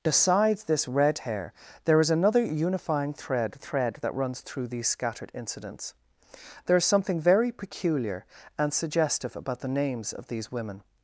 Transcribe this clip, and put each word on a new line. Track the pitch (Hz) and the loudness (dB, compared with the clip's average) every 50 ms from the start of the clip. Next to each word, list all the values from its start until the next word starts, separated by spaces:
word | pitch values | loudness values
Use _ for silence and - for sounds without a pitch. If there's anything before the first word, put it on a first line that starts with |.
| _ | _
"Besides | 160 147 - - 190 180 202 214 220 214 202 - | 2 2 2 4 4 4 4 4 2 2 0 0
this | - 156 147 - | 0 0 0 0
red | 131 123 139 143 147 156 - - 127 | 0 2 4 4 4 2 0 -4 -4
hair, | 110 101 87 - _ - - - - - _ | -4 -4 -4 -8 _ -18 -20 -20 -20 -4 _
there | - 156 156 | 4 4 4
is | 160 156 | 6 4
another | 165 165 180 208 214 240 240 | 4 4 4 4 4 4 2
unifying | - 156 151 160 180 190 180 - - 156 147 143 143 147 | 2 0 0 0 0 -2 -2 -2 -2 -2 0 -2 -4 -6
thread | - - - 135 123 113 107 - | -10 -4 -2 0 0 0 -2 -4
thread | - - - - 135 127 117 113 - | -10 -12 -4 -2 0 0 0 -2 -2
that | - 113 69 | -6 -4 -2
runs | 123 135 127 127 - | -2 -2 -2 -4 -8
through | - - - 139 123 117 | -12 -10 -6 -6 -6 -4
these | 123 120 113 | -4 -4 -4
scattered | - - - 127 117 110 - - 101 - | -4 -4 -2 -4 -4 -4 -6 -12 -10 -10
incidents. | 123 120 - - - 107 98 76 67 - - - _ _ _ _ _ _ _ - - - - - - _ | -10 -10 -10 -10 -10 -10 -12 -12 -12 -14 -14 -16 _ _ _ _ _ _ _ -20 -20 -20 -20 -20 -10 _
There | - 180 | 2 2
is | 180 170 | 2 4
something | - 208 196 190 - 180 165 | 4 2 2 2 0 -2 2
very | 151 175 185 214 240 247 | 6 6 6 6 4 0
peculiar | - - 202 - - - - 170 156 139 120 104 95 92 - _ - - - - _ | -4 -8 -14 -12 -10 -2 0 0 0 2 0 -2 -4 -6 -8 _ -20 -20 -20 -12 _
and | - 151 147 - | -2 -2 0 0
suggestive | - 165 156 - 165 160 143 - - - 117 - | -2 -4 0 2 2 2 2 0 -4 -4 -6 -6
about | 82 - 139 127 - | -6 -4 -4 -4 -4
the | - 131 131 | -2 -2 0
names | 143 143 139 127 117 110 - - | 0 0 0 -2 -4 -6 -8 -8
of | - - - | -10 -8 -6
these | 120 113 107 - | -6 -6 -4 -4
women. | 135 120 113 107 98 98 - _ _ _ | -6 -4 -4 -4 -8 -10 -14 _ _ _